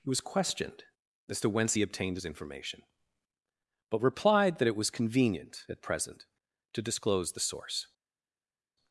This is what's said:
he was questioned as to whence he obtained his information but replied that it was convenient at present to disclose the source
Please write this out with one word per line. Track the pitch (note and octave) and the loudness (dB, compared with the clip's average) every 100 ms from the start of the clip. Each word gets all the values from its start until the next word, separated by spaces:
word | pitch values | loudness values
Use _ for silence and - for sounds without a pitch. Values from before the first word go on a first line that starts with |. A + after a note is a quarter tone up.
he | C#3 | -2
was | C3 | -4
questioned | - G3 F3 - - - - _ _ _ - | 0 0 0 -2 -6 -8 -20 _ _ _ -10
as | G2+ | -2
to | A#2+ | 0
whence | G#2+ A2 | 2 2
he | A2 | 2
obtained | G2 - F#2+ | 0 0 -4
his | F2+ | -4
information | F2+ D2 D2 C#2 - - _ _ _ _ _ _ _ _ _ _ _ | -8 -10 -12 -10 -12 -14 _ _ _ _ _ _ _ _ _ _ _
but | A2 | 2
replied | C3 - G#3 G#3 G3 D#3 | 2 4 6 6 4 4
that | A#2 | 2
it | G#2 | 2
was | G#2+ | -2
convenient | - A2+ B2 B2 E2+ - - - | 0 2 4 4 2 -8 -18 -12
at | - | -12
present | - D#2+ - - - _ _ _ _ | -4 -4 -4 -10 -20 _ _ _ _
to | - | -6
disclose | A2 - A2 F#2+ E2+ | -4 -2 2 2 0
the | - | -4
source | - C#2+ - - - _ _ _ _ _ _ _ _ _ _ | -6 -6 -8 -8 -8 _ _ _ _ _ _ _ _ _ _